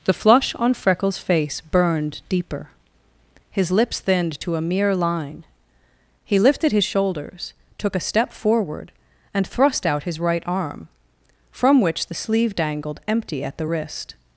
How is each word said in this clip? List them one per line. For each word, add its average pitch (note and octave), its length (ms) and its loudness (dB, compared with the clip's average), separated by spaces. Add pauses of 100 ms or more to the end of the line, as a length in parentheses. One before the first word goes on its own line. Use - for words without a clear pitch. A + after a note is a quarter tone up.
The F#3 80 2
flush A#3 420 4
on B3 180 0
Freckles' G3 440 0
face D#3+ 440 0
burned D#3+ 640 0
deeper. D#3 440 -4 (800)
His F3+ 200 0
lips A3 280 2
thinned F3 420 0
to E3+ 160 -4
a D#3 60 -2
mere F#3+ 340 0
line. D#3+ 480 -4 (800)
He G3 160 2
lifted C4+ 320 4
his G#3 120 2
shoulders, F#3 720 -4 (240)
took - 180 -4
a - 40 0
step - 320 0
forward, G3+ 600 -2 (420)
and G3 120 0
thrust - 400 2
out D3 180 0
his D#3+ 160 -6
right E3+ 260 0
arm, F3 420 -4 (600)
from C4+ 320 4
which E3 240 0
the - 80 -8
sleeve A3 420 0
dangled D3+ 520 -4
empty G#3+ 360 -2
at C#3 140 -6
the D#3+ 80 -2
wrist. D#3 500 -6 (240)